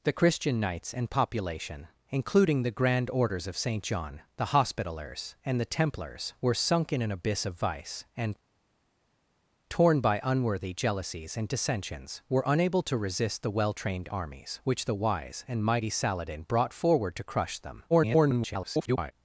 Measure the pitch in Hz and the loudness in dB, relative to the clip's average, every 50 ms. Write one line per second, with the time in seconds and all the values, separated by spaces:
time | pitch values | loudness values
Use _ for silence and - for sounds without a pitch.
0 | _ 151 - - 170 170 - - - 151 123 113 107 95 87 82 - - - 127 | _ -2 2 4 4 4 4 2 -2 0 0 2 0 0 -2 -4 -8 -8 -4 -4
1 | 123 - - 139 123 - - 110 95 87 82 78 - - 82 71 73 - _ _ | -4 0 2 0 0 2 0 -4 -4 -4 -4 -6 -8 -10 -10 -12 -12 -16 _ _
2 | _ _ - 139 123 - - 196 196 165 147 131 120 123 107 - 127 127 127 127 | _ _ -4 -4 -2 4 6 6 6 6 4 2 2 0 0 2 2 4 4 2
3 | 123 - - 127 123 110 98 90 82 95 87 - - 127 113 104 - - 110 90 | 0 0 2 2 2 2 2 -2 -4 -4 -6 -2 -2 -2 -2 -2 -2 -2 -2 -2
4 | 78 76 69 71 - _ _ - 123 - - 143 127 - - - 98 87 82 78 | -2 -6 -10 -14 -16 _ _ -6 -4 2 4 4 4 4 -2 -4 -4 -4 -4 -6
5 | 76 - - - - - - _ _ 139 131 120 113 _ - - 160 147 - - | -8 -8 -8 -10 -12 -12 -14 _ _ -2 0 0 0 _ 0 0 0 0 0 -4
6 | 82 71 - - - - - _ - 123 117 - - - 170 170 160 - 151 127 | -8 -8 -8 -10 -10 -10 -8 _ 0 0 2 2 2 2 2 2 2 0 0 0
7 | 117 110 101 87 - 113 104 - - 104 90 - - 92 80 71 - - - - | 0 -2 -2 -2 -2 -2 0 0 -2 -4 -4 -2 -2 -2 -2 -4 -10 -12 -12 -12
8 | - _ _ - 117 110 101 _ _ _ _ _ _ _ _ _ _ _ _ _ | -14 _ _ -6 -4 -4 -4 _ _ _ _ _ _ _ _ _ _ _ _ _
9 | _ _ _ _ _ _ _ _ _ _ _ _ _ _ - - 170 170 156 139 | _ _ _ _ _ _ _ _ _ _ _ _ _ _ 4 6 6 6 6 6
10 | 113 110 104 101 - 131 131 131 123 113 101 92 - 92 90 - - 113 104 98 | 4 2 2 2 0 0 0 2 2 0 0 0 -2 -6 -4 0 0 0 0 0
11 | 90 - - 85 78 80 - 117 110 104 - - - - 127 101 90 - - 69 | -4 -6 -8 -10 -10 -8 -6 -6 -4 -4 -4 -4 -2 -2 -2 -4 -4 -8 -10 -12
12 | 65 - - - _ _ 131 131 - 131 143 156 175 185 170 185 - - 135 117 | -12 -14 -16 -16 _ _ 0 0 2 2 2 2 2 2 2 0 0 0 -2 -2
13 | 104 95 90 - 117 104 - - - 117 98 110 104 104 104 - - 107 95 90 | -2 -2 0 -2 -2 -2 -2 -4 -4 -2 0 2 0 0 0 -2 -4 -4 -4 -4
14 | 87 - - 98 87 76 67 67 - - - - _ 135 127 - - - 110 98 | -6 -4 -4 -4 -4 -6 -8 -14 -12 -14 -14 -6 _ -2 -2 -2 -2 -4 -2 0
15 | 107 110 101 82 67 64 - - - - 123 113 104 107 117 120 110 107 - - | 0 0 0 0 -4 -8 -12 -12 -10 -4 -2 0 2 2 2 2 0 -2 -2 0
16 | - 110 98 87 82 - 78 76 85 - 123 117 127 123 - - - 170 165 135 | 0 0 0 -2 -4 -6 -8 -10 -4 0 2 2 2 0 -2 0 4 4 4 4
17 | 104 90 - - - - - 113 87 - - - - 71 60 - - _ 165 165 | 2 -2 -4 -6 -10 -4 -2 -2 -2 -2 -6 -12 -12 -14 -14 -14 -2 _ 4 4
18 | 156 110 117 160 156 143 127 120 113 - - 98 92 - - 151 - - 127 131 | 4 6 4 4 6 6 4 2 0 -2 -4 -6 -6 -2 -4 -4 0 0 -2 -2
19 | 80 67 _ _ | -2 -6 _ _